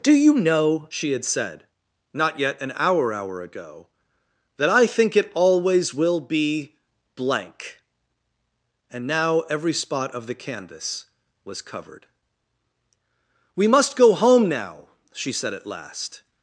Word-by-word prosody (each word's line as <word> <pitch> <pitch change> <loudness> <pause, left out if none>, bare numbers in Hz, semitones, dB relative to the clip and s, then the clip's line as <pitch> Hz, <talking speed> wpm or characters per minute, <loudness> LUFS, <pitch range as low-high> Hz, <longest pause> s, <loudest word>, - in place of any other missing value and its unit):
"Do 295 - +6
you 300 +1 +7
know," 160 - +1
she 155 -2 -4
had 125 -2 -3
said, - - -4 0.5
not 155 +2 -1
yet 140 0 -2
an 135 -1 -7
hour 180 -11 +1
hour 95 -3 -8
ago, 90 - -17 0.7
"that - - +1
I 245 -1 +6
think 220 -1 0
it 205 - +2
always 180 -2 +2
will 165 +4 0
be 150 -1 -3 0.4
blank." 130 +1 -6 1.1
And 125 +2 -10
now 160 +1 +1
every 155 +2 -2
spot 135 -4 -4
of 120 -2 -10
the 125 - -7
canvas 105 -11 -9 0.4
was - - -11
covered. - - -16 1.5
"We 200 +3 +3
must 280 +3 +4
go 235 -5 +7
home 235 0 +5
now," 145 -6 -7 0.3
she - - -6
said - - -4
at - - -12
last. - - -10
160 Hz, 140 wpm, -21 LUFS, 135-190 Hz, 1.5 s, you